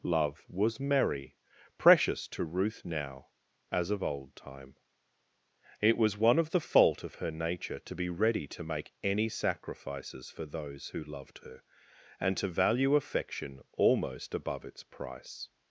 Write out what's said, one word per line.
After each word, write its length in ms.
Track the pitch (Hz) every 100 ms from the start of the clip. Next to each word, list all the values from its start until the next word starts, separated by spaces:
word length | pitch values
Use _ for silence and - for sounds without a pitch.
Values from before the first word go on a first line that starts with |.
Love 420 | 92 85 76 73 -
was 300 | 87 110 110
merry 560 | 139 143 101 71 65 _ _ - - _
precious 500 | 165 165 - 67 -
to 160 | -
Ruth 400 | 82 87 104 -
now, 440 | 87 80 69 67 - _ _ _ _
as 180 | 90 87
of 140 | 101
old 320 | 87 71 67
time. 400 | - 76 67 67 - _ _ _ _ _ _ _ _ - -
It 160 | 107 117
was 180 | 110
one 220 | 101 113 139
of 140 | 156
the 80 | 180
fault 440 | - 135 90 76
of 120 | 82
her 160 | - 85
nature 480 | 80 82 90 - 69
to 160 | -
be 120 | 85 90
ready 380 | 87 110 107 71
to 140 | -
make 300 | 80 78 - _
any 280 | 101 101 110
sacrifices 1000 | - 101 87 - - - 69 - 69 -
for 160 | -
those 440 | 78 80 73 71 -
who 140 | 85
loved 360 | 73 71 - -
her, 200 | - 65 _ _ - - - -
and 180 | 95 95
to 100 | 98
value 480 | 90 95 120 135
affection 680 | 143 - 82 - - 71 67 -
almost 640 | - 104 123 73 65 -
above 280 | 85 76 69
its 200 | 65 -
price. 680 | - - 65 64 - - - _ _